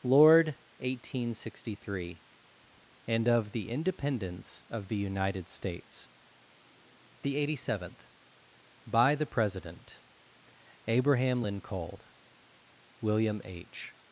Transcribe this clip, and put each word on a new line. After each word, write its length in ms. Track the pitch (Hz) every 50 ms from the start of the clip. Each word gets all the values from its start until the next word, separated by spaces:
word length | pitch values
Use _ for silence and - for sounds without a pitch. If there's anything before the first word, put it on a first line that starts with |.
| -
Lord 520 | 123 131 143 151 156 160 165 165 156 143 - - - - -
eighteen 560 | 131 127 131 123 - - - 127 120 117 113
sixty 400 | - - 113 - - - 113 101
three, 480 | - - - 101 95 87 87 82 - - - - - - - - - - - - - - - - - -
and 220 | - 113 113 113
of 240 | 120 120 120 107 104
the 180 | - 117 95 90
independence 920 | 117 143 165 185 175 - 139 143 139 107 98 90 90 101 - - - - - -
of 160 | 117 113 98
the 80 | 95 117
United 520 | 101 101 98 98 98 95 98 92 92 87
States 600 | - - - - 98 85 87 - - - - - - - - - - - - - - - - - - - - - - - - - - - -
the 160 | - 143 135
Eighty 300 | 147 147 143 156 - -
seventh. 400 | - 113 95 90 85 - - - - - - - - - - - - - - - - - - -
"By 260 | 113 104 113 120 139 151
the 140 | 139 147
President: 720 | - - 127 110 104 - 92 - 85 87 - - - - - - - - - - - - - - - - - - - - - -
ABRAHAM 560 | - 113 127 127 143 139 120 131 131 127 123
LINCOLN. 640 | 113 104 101 98 - - 98 92 85 85 95 - - - - - - - - - - - - - - - - - - - - -
"William 420 | 113 107 107 110 110 107 107 104 -
H. 520 | 98 92 87 90 - - - - - - - - -